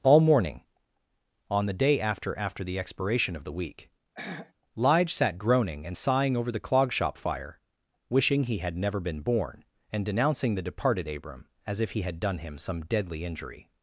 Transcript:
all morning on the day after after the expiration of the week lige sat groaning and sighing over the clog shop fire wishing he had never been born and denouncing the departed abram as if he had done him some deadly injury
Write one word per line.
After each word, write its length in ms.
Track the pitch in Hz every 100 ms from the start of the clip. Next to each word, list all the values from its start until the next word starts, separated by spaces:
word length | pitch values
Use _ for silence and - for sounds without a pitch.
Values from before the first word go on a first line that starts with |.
all 160 | 131 151
morning 440 | 160 143 85 58 _ _ _ _ _ _ _ _ _
on 160 | 101 101
the 100 | 95
day 220 | 135 135
after 360 | 107 104 101
after 280 | - 101 -
the 160 | 90 92
expiration 560 | 90 - 95 120 -
of 80 | 82
the 80 | 76
week 400 | 82 85 - - _ _ - - 170 - _ _ -
lige 360 | 127 165 175
sat 240 | - 117 90
groaning 480 | 104 127 98 73
and 120 | 80
sighing 420 | 92 - 131 139 123
over 140 | 120
the 80 | 107
clog 340 | - 131 135
shop 240 | - 80 -
fire 460 | - 69 69 - _ _ _ _ _
wishing 340 | 127 - 143
he 140 | 123 104
had 180 | 87 87
never 240 | 101 98
been 220 | 87 76
born 420 | 78 117 69 - _ _ _
and 140 | 110
denouncing 520 | 101 101 139 147 127 98
the 140 | 90
departed 380 | - 135 101 76
abram 400 | 76 73 67 - _ -
as 140 | 104
if 120 | 110
he 100 | 110
had 180 | 87 82
done 200 | 101 87
him 180 | 80 73
some 260 | - 87
deadly 400 | 80 110 92 80
injury 460 | 87 80 67 60 _ _